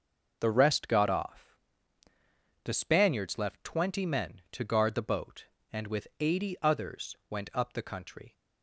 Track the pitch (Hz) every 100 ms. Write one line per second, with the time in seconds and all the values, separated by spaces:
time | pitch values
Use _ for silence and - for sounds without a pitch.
0 | _ _ _ _ 113 110 147 - - 107
1 | 104 90 - - - _ _ _ _ _
2 | _ _ _ _ _ _ - 110 - 160
3 | 202 120 95 - 104 - - 160 190 196
4 | 185 135 82 - _ - 107 110 110 -
5 | 104 98 - - - _ _ 110 104 104
6 | - _ 151 180 202 180 151 131 92 -
7 | - - _ 104 101 123 120 - - 95
8 | 90 - - _ _ _